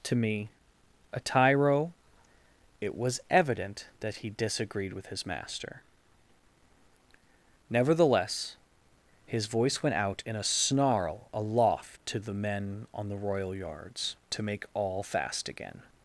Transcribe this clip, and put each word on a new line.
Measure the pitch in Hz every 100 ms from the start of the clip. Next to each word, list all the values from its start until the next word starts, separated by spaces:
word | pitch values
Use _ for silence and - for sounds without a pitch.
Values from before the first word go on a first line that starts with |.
To | -
me, | 123 110 107 107 _ _ _ _ _ _
a | 123
tyro, | - 131 131 139 143 143 165 - _ _ _ _ _ _ _ _
it | 104 -
was | 123 127 -
evident | 170 151 107 98 101 - _
that | 110 -
he | 110
disagreed | 104 110 - 107 104 98
with | 95 -
his | 98 98
master. | 73 - - - - _ _ _ _ _ _ _ _ _ _ _ _ _ _ _ _ _ _ _
Nevertheless, | 117 127 165 160 107 90 - - - _ _ _ _ _ _ -
his | 117 104
voice | 113 131 -
went | 151
out | 92 101 95
in | - 110
a |
snarl | 98 - - 135 139 110 85 - -
aloft | 110 107 113 110 82 - - -
to | 113
the | 107
men | 101 104 101 101 101 117
on | - 104
the | 101
royal | 101 98 95
yards | 95 85 76 90 - - - _
to | -
make | 104 104 -
all | 104 98 95
fast | 101 92 64 - -
again. | - 50 50 - _